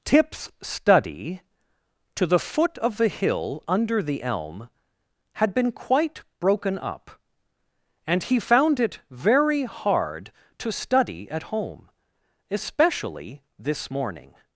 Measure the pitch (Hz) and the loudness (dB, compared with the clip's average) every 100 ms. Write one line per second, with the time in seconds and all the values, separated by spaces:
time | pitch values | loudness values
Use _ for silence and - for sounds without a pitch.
0 | - 302 311 - - _ - - - 180 | 6 4 4 -6 -16 _ -12 -2 6 6
1 | 87 76 117 185 _ _ _ _ _ _ | 6 -8 -8 -8 _ _ _ _ _ _
2 | _ - 165 175 - - 330 - 240 208 | _ -4 2 2 2 0 0 0 -4 2
3 | 226 - 175 92 87 147 - 190 220 226 | 0 2 0 0 -2 -6 -2 0 0 0
4 | 147 139 127 98 78 87 117 _ _ _ | -2 -4 -2 -4 -6 -12 -14 _ _ _
5 | _ _ _ - 214 254 240 - - 269 | _ _ _ 0 0 2 -2 -4 0 2
6 | 320 - _ _ 185 202 196 196 120 69 | 2 -6 _ _ 2 2 0 -2 -6 -8
7 | - - _ _ _ _ _ _ _ _ | -16 -20 _ _ _ _ _ _ _ _
8 | - 180 - 247 - 240 311 254 220 - | -2 -2 2 -2 4 4 4 2 -2 -4
9 | _ 123 165 262 302 294 254 - - 135 | _ -2 2 4 2 0 -4 -4 0 0
10 | 78 80 101 _ _ _ 233 - - 262 | 0 -6 -14 _ _ _ -8 -8 0 2
11 | 165 85 101 160 - 220 135 78 - _ | 2 -6 -8 -8 -4 -4 -4 -10 -18 _
12 | _ _ _ _ _ 202 - - - - | _ _ _ _ _ -6 -6 0 0 0
13 | 101 76 82 139 _ - 127 151 - 135 | -8 -8 -12 -16 _ -8 -4 -4 -4 -4
14 | 117 80 65 _ _ | -4 -6 -16 _ _